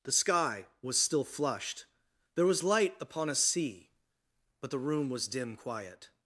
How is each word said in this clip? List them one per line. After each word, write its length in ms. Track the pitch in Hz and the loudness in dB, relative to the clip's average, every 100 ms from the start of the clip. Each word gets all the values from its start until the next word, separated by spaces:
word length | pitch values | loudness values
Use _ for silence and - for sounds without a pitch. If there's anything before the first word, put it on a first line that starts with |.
The 80 | - | 2
sky 540 | - - 175 151 104 92 _ | 2 4 2 2 -2 -12 _
was 180 | 127 123 | -2 0
still 240 | - 151 | 2 2
flushed, 640 | 127 - 147 101 - - - _ _ _ _ | -2 -2 -2 -2 -6 -10 -16 _ _ _ _
there 100 | - | 2
was 180 | 180 180 | 4 4
light 320 | 175 214 190 - | 4 4 2 0
upon 280 | 151 160 156 | -10 -4 -2
a 60 | |
sea, 560 | 135 - 175 147 92 - _ _ _ _ _ _ _ | 2 2 2 -2 -6 -20 _ _ _ _ _ _ _
but 100 | 131 | -6
the 80 | 135 | -4
room 320 | 139 151 139 | -2 0 0
was 180 | 123 104 | -2 -4
dim 300 | 127 120 | -4 -6
quiet. 540 | 110 123 110 95 92 - _ | -8 -8 -8 -8 -16 -20 _